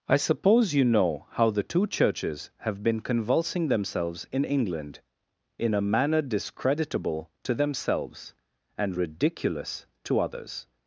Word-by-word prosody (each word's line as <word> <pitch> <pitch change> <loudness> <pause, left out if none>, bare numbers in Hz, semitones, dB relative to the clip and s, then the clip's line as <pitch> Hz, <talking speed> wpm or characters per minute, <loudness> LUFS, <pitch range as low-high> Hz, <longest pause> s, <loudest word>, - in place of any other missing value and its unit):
I 135 - +6
suppose 195 +7 +4
you 140 -2 +5
know 95 - +2
how 115 -1 +3
the 105 -1 0
two 180 - +1
churches 75 - 0
have 105 -2 -4
been 115 0 +1
convulsing 130 +9 0
themselves 90 - -2
in 135 +1 +1
England 90 - -2 0.6
in 115 -2 +1
a 100 - +2
manner 140 +10 +2
discreditable 125 - -2
to 125 - 0
themselves 145 +1 -2 0.4
and 100 -3 -1
ridiculous 90 -3 -2 0.2
to - - +2
others. - - -5
115 Hz, 130 wpm, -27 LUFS, 95-145 Hz, 0.6 s, I